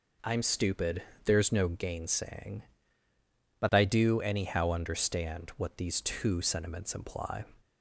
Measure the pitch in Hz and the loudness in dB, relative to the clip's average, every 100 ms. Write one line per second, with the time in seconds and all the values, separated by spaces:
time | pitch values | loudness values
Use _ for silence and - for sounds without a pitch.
0 | _ _ 113 117 113 - 101 95 85 85 | _ _ -4 -2 -2 0 0 2 -2 -2
1 | - - - 104 101 110 90 87 92 85 | -8 -4 4 4 6 4 2 0 -4 -6
2 | 82 - - - - 104 - _ _ _ | -4 -4 -4 -10 -10 -10 -12 _ _ _
3 | _ _ _ _ _ _ 107 101 104 113 | _ _ _ _ _ _ 4 6 6 6
4 | 113 113 101 101 95 87 85 85 82 82 | 4 4 0 -2 0 0 2 0 -2 -4
5 | - 90 80 82 85 - 87 - 90 - | -2 -2 -2 -6 -12 -6 -6 -4 -4 -4
6 | - - 113 87 - 85 85 85 95 - | -6 -2 0 0 0 -4 -6 -8 -8 -8
7 | - - - - - - _ _ | -8 -8 -6 -8 -10 -16 _ _